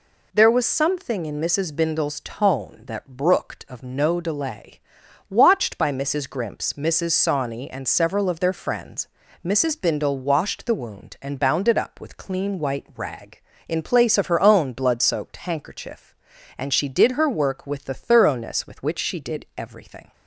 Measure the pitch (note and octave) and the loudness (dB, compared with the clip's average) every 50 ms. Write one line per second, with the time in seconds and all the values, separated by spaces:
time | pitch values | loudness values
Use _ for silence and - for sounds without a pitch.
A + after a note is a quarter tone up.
0 | _ _ _ _ _ _ _ G#3+ A3 A3+ A#3 B3 A#3+ - - - D4+ E4+ F#4+ F4 | _ _ _ _ _ _ _ 6 6 6 6 4 0 0 0 0 2 2 0 -2
1 | - - A3+ F#3+ D#3+ D#3 D3 D3 D#3+ F3 - G3+ F#3+ D#3+ D3 C#3+ D#3+ D#3+ D#3 D#3 | -4 -4 -4 -4 -4 -4 -4 -2 -2 -2 -2 -2 -4 -4 -2 0 0 0 0 -2
2 | D3 D3 - - _ - - - G#3 G3+ D#3 A2+ F#2+ D2+ - - A2 - A2+ - | -2 -4 -4 -8 _ -14 -4 2 4 4 4 2 -2 -10 -14 -18 -10 -8 -8 -8
3 | _ - B2+ B2+ C#3 E3+ F3+ - - _ - _ - - B2+ A#2 B2+ B2+ B2+ C3+ | _ -12 -8 0 4 4 4 4 2 _ -18 _ -14 -14 -14 -12 -10 -8 -2 0
4 | D3 D#3+ E3+ - - E3 D3+ C#3+ C#3+ B2+ G#2+ A2 - - - _ _ _ _ _ | 0 0 0 0 -2 -4 -4 -4 -4 -6 -8 -10 -16 -20 -20 _ _ _ _ _
5 | _ - - - _ _ F#3+ G#3 B3+ C4 - - - - - - E3+ D3 C#3 C3 | _ -20 -20 -20 _ _ 4 6 6 6 6 4 0 -8 -2 -2 -2 0 0 -2
6 | C#3 - - D3 C3+ - - C3+ A#2 G2+ - _ - - - C#3+ C#3+ D#3+ D#3+ - | -4 -2 -2 -4 -6 -6 -6 -6 -6 -6 -6 _ -8 -6 -6 -2 -2 -2 0 0
7 | E3+ E3 - - - E3+ D3 C#3 B2+ A#2 A#2 A#2 C3+ - - - C3 - - - | -2 -2 0 0 0 2 0 0 0 -2 -6 -8 -10 -10 -10 -8 -4 -2 0 0
8 | E3 E3 F#3 G3+ G3+ F#3 E3+ - F3+ F3+ F#3 - - D3 A2+ F#2+ - - F#2 - | 0 2 2 0 0 0 0 0 0 0 0 -2 -4 -4 -4 -4 -6 -10 -12 -12
9 | - _ _ _ _ _ - _ - E3+ G3+ - - E4 D4 _ - E3+ D3+ D3+ | -12 _ _ _ _ _ -20 _ -4 -2 0 0 0 0 -2 _ 0 0 0 2
10 | D3 C#3+ C#3 C3+ B2+ C#3 C#3 D3+ G3 F#3+ - - - - A3+ D#3+ B2 A2+ G2+ F#2+ | 0 0 -2 -2 0 2 2 2 2 -2 -6 -6 -4 -4 -2 -2 -4 -10 -10 -14
11 | G2 G2 - _ - C#3 C#3+ C3 C#3 C3 C#3+ F3 G3+ A3+ G#3+ D3+ G#2 - _ - | -16 -18 -18 _ -8 -8 -2 0 2 2 2 2 2 2 2 2 -2 -4 _ -16
12 | - - - - - - F#3 F#3 F#3+ G3+ G3+ F3 D3+ C#3 C#3 C#3+ _ - B2+ - | -16 -16 -16 -18 -10 -6 -4 -4 -2 -4 -4 -4 -4 -4 -4 -4 _ -12 -10 -8
13 | G2+ F2 E2+ E2+ - - - _ _ _ _ _ _ - E3 E3 D#3 - B3 A#3+ | -8 -8 -8 -12 -16 -20 -20 _ _ _ _ _ _ -4 -4 -4 -2 2 4 4
14 | B3 A3+ - - - - F3 - - G#3 G#3+ F#3 D3 C3 A#2+ - C3 B2+ B2 A#2+ | 4 4 2 0 0 2 2 6 6 6 6 6 4 0 -4 0 2 2 2 2
15 | - - B2 G#2+ G#2 _ - - - - E3 D3+ - - - - - - - - | 0 -2 -2 -4 -6 _ -14 -10 -6 -6 -6 -6 -6 -12 -16 -12 -12 -12 -12 -14
16 | _ _ _ _ _ _ _ - - - - - - C#3+ - - - E3 C3 F3 | _ _ _ _ _ _ _ -20 -20 -20 -10 -8 -6 -2 -2 -2 -2 -2 4 4
17 | G#3 B3 B3 C4+ D#4 D4 A3 D#3+ D3 C3+ C3 - - C#3 C#3+ C3+ _ - C3 - | 4 4 4 2 0 0 2 0 0 0 -2 -4 -6 -6 -6 -6 _ -8 -8 -8
18 | - - A#3 A#3 G#3 D#3 C3 A#2+ A2+ - - - - - - - - D3 E3+ - | 0 4 6 6 6 6 4 0 -6 -6 -6 -8 -8 -8 -14 -4 -4 -4 -4 -2
19 | - - - D#3 C3+ - D#3 - - _ _ - A#2 G#2+ A2 - - - - F#2 | -6 -6 -6 -6 -6 -6 -6 -6 -8 _ _ -10 -10 -10 -12 -18 -18 -16 -18 -18
20 | - - _ _ _ | -20 -20 _ _ _